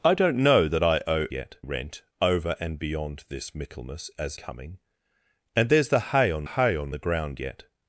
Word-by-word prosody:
"I 165 - +7
don't 180 -8 +3
know 135 - +6
that 80 +1 0
I 80 -2 +4
owe 80 -1 0
yet 65 -1 -9
rent - - -8 0.2
over 90 -2 +2
and 80 -3 -6
beyond 75 -2 -6
this - - -9
Michaelmas 65 +2 -11
as - - -6
coming, 75 +10 -13 0.8
and 115 +1 +4
there's 155 -3 +6
the - - +4
hay 130 +2 +3
on 75 -2 -4
hay 125 - +1
on 70 -2 -6
the 75 - -7
ground 80 -6 -3
yet." 65 -1 -9
80 Hz, 190 wpm, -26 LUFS, 75-115 Hz, 0.8 s, I